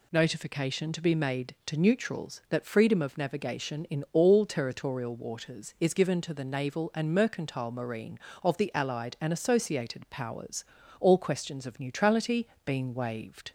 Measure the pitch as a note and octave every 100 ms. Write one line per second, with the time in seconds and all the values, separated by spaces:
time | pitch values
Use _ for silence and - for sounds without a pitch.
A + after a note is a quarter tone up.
0 | _ E3 D#3+ D#3+ - D3 C3+ - D#3 D#3+
1 | E3+ D#3+ C#3 B2+ B2+ - - D3+ F#3+ B3
2 | - - - - _ D#3+ - G3+ A3 G3
3 | C#3+ - C#3 C#3+ B2+ A#2+ - D3+ - C#3+
4 | - D#3+ F3+ G#3 G#3 - C3 B2 C#3+ B2+
5 | A#2+ A#2+ A#2+ A2+ - A#2+ G#2 _ E3 -
6 | F3+ F3 E3 D3 C3+ C#3 C#3+ D#3+ E3 D#3+
7 | D#3 F3 A3 - D3+ C3+ A#2 B2 B2 A2+
8 | A2+ G#2+ - - F3+ - G3+ D3+ C3+ A#2+
9 | A#2+ - D#3+ E3+ - A#3 - D3 A#2 -
10 | - - A#2 - - - - - - -
11 | F#3+ F3+ - C#3+ - C#3 B2 - B2+ -
12 | G#3 A3+ A3 A#3+ A3+ _ - C3+ C3 B2
13 | A#2+ A2+ G2 - -